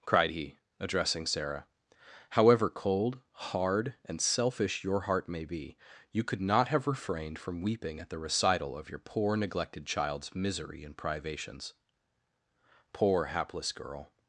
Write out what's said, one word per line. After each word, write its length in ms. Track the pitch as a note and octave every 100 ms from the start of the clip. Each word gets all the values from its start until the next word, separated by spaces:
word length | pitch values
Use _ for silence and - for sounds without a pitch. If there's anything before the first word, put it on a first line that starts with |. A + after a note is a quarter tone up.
cried 260 | - F2+ E2
he, 260 | D#2+ C#2+ - _ _
addressing 460 | F#2+ F#2 E2 E2
Sarah, 400 | D#2+ D#2+ D2 D2 - _ _ _ - - -
"however 380 | - A2+ A#2+ G#2+
cold, 500 | - G2+ F#2+ A#2 C3 _
hard, 640 | - - F#2+ F#2 G2+ B2 -
and 160 | - E2
selfish 640 | - - A#2+ - G2 -
your 180 | F#2+ G2
heart 260 | G2+ F#2 -
may 180 | E2+
be, 320 | D#2 E2 C#2 - - - -
you 120 | G#2+
could 180 | A2+ G#2
not 280 | F#2+ A2 B2
have 200 | C#3+ C#3
refrained 500 | C3+ - E2 D#2 D#2
from 240 | - F2
weeping 380 | G2 A2 E2 D#2
at 100 | -
the 80 | D#2+
recital 580 | D#2+ - G2 F2+ C#2+ C2+
of 140 | C#2+
your 80 | D2
poor, 380 | - A2+ G#2 G#2+
neglected 500 | G2+ F2 E2 - C#2+
child's 480 | - D2 D2 -
misery 500 | F#2 G2 F2 D#2 D2+
and 120 | D2+ D2
privations! 760 | E2+ D2+ D2+ D2+ - - - _ _ _ _ _ _ _ _ _ _ _ _
Poor, 340 | - G#2 F#2 D2+
hapless 460 | F2 D2+ E2 -
girl! 380 | - B1+ C#2+ D2+ _